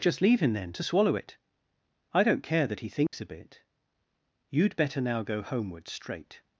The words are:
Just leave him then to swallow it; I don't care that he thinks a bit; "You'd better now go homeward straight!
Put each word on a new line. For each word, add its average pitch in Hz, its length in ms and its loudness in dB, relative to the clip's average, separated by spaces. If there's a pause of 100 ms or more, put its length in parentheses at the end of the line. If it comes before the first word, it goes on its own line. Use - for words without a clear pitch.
Just 170 200 0
leave 233 180 6
him 127 140 4
then 92 200 -4
to 156 120 -8
swallow 180 340 2
it; - 240 -6 (760)
I 185 100 4
don't 131 220 2
care 160 220 0
that 107 140 -4
he 110 100 -8
thinks - 320 -2
a 104 40 -8
bit; - 360 -18 (880)
"You'd 185 260 2
better 143 240 0
now 120 220 -2
go 104 200 -2
homeward 95 460 -6
straight! - 540 -12 (180)